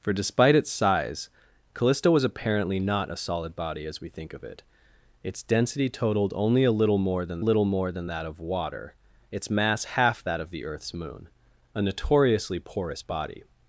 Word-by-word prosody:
For 105 - -1
despite 100 +9 +5
its 150 - +3
size, 100 -2 0 0.4
Callisto 135 +7 +3
was 155 -4 +5
apparently 105 -6 -1
not 100 0 -1
a - - -8
solid 85 -2 -5
body 80 -3 -6
as 80 - -9
we - - -11
think 80 0 -13
of - - -14
it. - - -14 0.6
Its - - -7
density 120 +4 +1
totaled 105 -5 -1
only 115 +6 +3
a 125 - +5
little 110 -2 +3
more 95 -2 -1
than 85 -1 -8
little 110 +1 +3
more 95 -2 -1
than 85 -1 -8
that 80 -1 -6
of 80 0 -11
water, 90 +1 -6 0.4
its - - -6
mass 105 +1 +1
half 120 -2 +2
that 85 -3 -3
of 80 +2 -9
the 80 - -9
Earth's - - -8
Moon 85 -1 -11 0.5
a 105 - -1
notoriously 110 -2 +2
porous - - -7
body. - - -7
100 Hz, 185 wpm, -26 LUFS, 90-115 Hz, 0.6 s, despite